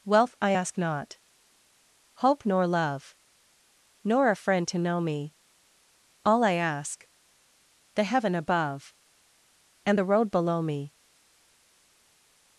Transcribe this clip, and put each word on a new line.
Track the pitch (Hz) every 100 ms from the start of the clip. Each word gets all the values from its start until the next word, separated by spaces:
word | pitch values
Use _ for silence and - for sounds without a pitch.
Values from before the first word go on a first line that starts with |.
Wealth | 196 214 247 -
I | 202
ask | 190 180 -
not, | 170 147 - - _ _ _ _ _ _ _ _ _ -
hope | 254 285 214
nor | 185 180
love, | 170 156 135 - _ _ _ _ _ _ _ _ _
Nor | 202 247 262
a | 185
friend | - 190 170
to | 175
know | 175 175
me; | 170 147 147 _ _ _ _ _ _ _ _ _
All | 208 226
I | 220
ask, | 175 165 143 143 - - _ _ _ _ _ _ _ _ -
the |
heaven | 202 254 220 175
above | 156 175 151 139 - _ _ _ _ _ _ _ _ _
And | - 208
the |
road | 190 208 220
below | 185 170 170
me. | 160 147 143 _ _ _ _ _ _ _ _ _ _ _ _ _ _ _ _